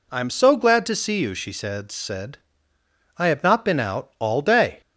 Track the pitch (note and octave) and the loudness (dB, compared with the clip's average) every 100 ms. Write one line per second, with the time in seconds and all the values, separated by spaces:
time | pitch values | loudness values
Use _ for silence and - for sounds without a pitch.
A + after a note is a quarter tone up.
0 | _ B2+ B2 - B3+ C#4 A#3 A#3 - G#3+ | _ -6 -6 4 4 6 4 2 0 -4
1 | - G#3 A#2+ F#2 - - G#2 G2+ G2+ - | -2 -2 -2 -4 -10 -8 -6 -8 -8 -12
2 | - G2 G#2+ C#3+ _ _ _ _ _ _ | -8 -8 -8 -14 _ _ _ _ _ _
3 | _ - F3 D3 F3+ A3+ - D#3 G#2+ G#2+ | _ -2 0 2 2 2 2 0 -2 -4
4 | - _ A2 A#2+ D3 A#3 B2+ - _ | -8 _ -2 0 2 2 2 -4 _